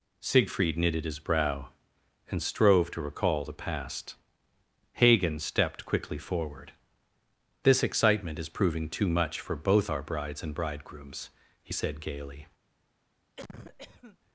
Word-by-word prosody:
Siegfried 80 Hz, -1 st, +2 dB
knitted 85 Hz, -1 st, 0 dB
his 75 Hz, -2 st, -5 dB
brow 75 Hz, -4 st, -1 dB, 0.6 s
and -, -, -2 dB
strove 95 Hz, -6 st, +5 dB
to -, -, -5 dB
recall 75 Hz, +1 st, -1 dB
the -, -, -9 dB
past. -, -, -6 dB, 0.8 s
Hagen 95 Hz, -11 st, +5 dB
stepped 75 Hz, -, -1 dB
quickly -, -, -3 dB
forward. 80 Hz, -3 st, -6 dB, 0.9 s
"This 135 Hz, -1 st, +6 dB
excitement 105 Hz, -8 st, +2 dB
is 80 Hz, 0 st, -6 dB
proving 80 Hz, -4 st, -1 dB
too 100 Hz, +5 st, -1 dB
much 85 Hz, -2 st, 0 dB
for -, -, -5 dB
both 100 Hz, +6 st, +2 dB
our 70 Hz, -, -2 dB
brides 75 Hz, -1 st, -6 dB
and 75 Hz, -1 st, -6 dB
bridegrooms," 75 Hz, -3 st, -7 dB, 0.3 s
he -, -, -7 dB
said 75 Hz, 0 st, -3 dB
gaily. 70 Hz, -1 st, -9 dB
80 Hz, 120 wpm, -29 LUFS, 75-90 Hz, 0.9 s, This